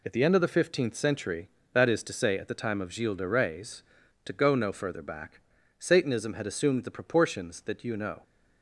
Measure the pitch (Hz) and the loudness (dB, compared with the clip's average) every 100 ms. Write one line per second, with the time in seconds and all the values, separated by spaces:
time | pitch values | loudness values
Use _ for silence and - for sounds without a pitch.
0 | - 110 147 190 170 175 156 - 120 - | -4 2 4 4 4 2 0 0 -2 0
1 | 147 139 104 82 87 _ _ 123 123 104 | 0 0 -4 -6 -8 _ _ 4 4 4
2 | - - 113 95 87 120 117 101 90 104 | -2 0 0 0 -4 -6 -4 -4 -4 -4
3 | 113 92 92 120 101 80 113 - _ _ | -4 -2 0 0 0 -4 -14 -16 _ _
4 | _ _ - 98 143 135 104 - 98 82 | _ _ -14 2 2 4 0 -2 -6 -6
5 | 76 78 80 - _ _ _ _ - 180 | -10 -10 -12 -18 _ _ _ _ 4 4
6 | 170 117 110 95 104 - 147 131 - - | 4 -2 -4 -6 -6 0 2 2 -4 -12
7 | 98 165 165 107 85 80 - 101 123 107 | 0 2 2 0 -10 -10 -10 -8 -6 -6
8 | 104 78 _ _ _ _ | -6 -8 _ _ _ _